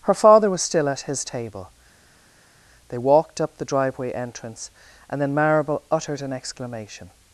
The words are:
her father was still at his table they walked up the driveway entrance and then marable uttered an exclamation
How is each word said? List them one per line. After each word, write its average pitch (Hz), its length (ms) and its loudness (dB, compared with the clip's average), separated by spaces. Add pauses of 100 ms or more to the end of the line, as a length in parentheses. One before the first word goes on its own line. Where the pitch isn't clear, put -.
her 196 100 2
father 214 340 8
was 180 140 -2
still 147 260 0
at 135 120 -6
his 139 220 -8
table 107 480 -12 (1160)
they 123 80 -10
walked 139 440 2
up 156 180 -6
the 151 80 -8
driveway 131 460 -2
entrance 120 580 -12 (400)
and 139 100 -6
then 139 140 -2
marable 151 560 0
uttered 151 320 -4
an 135 100 -8
exclamation 120 800 -12 (240)